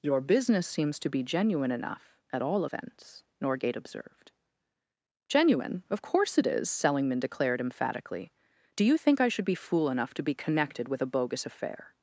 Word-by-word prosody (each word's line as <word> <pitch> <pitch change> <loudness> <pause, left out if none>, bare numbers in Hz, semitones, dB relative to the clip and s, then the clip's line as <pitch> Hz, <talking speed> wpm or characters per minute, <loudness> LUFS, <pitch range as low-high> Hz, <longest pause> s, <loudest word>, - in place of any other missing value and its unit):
"Your 140 -2 +2
business 220 - +3
seems 150 -3 -2
to 160 - -4
be 135 - 0
genuine 155 - +1
enough, 120 - -7
at - - -2
all - - 0
events," - - -10 0.2
Norgate 130 -2 -1
observed. - - -14 1.0
"Genuine? 260 - +3
Of 205 +1 -3
course 395 +3 +2
it - - +4
is!" - - 0
Selingman 135 -3 +1
declared 130 -1 -1
emphatically. 125 0 -5 0.5
"Do 205 - +4
you 285 +7 +6
think 290 -3 +4
I 255 - +5
should 215 -3 -1
be 190 -1 +1
fool 165 -4 0
enough 125 +1 -2
to - - -4
be 150 - -1
connected 150 -5 -1
with 135 0 -4
a 130 - 0
bogus 125 -2 -2
affair? - - -10
150 Hz, 175 wpm, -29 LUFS, 130-220 Hz, 1.0 s, you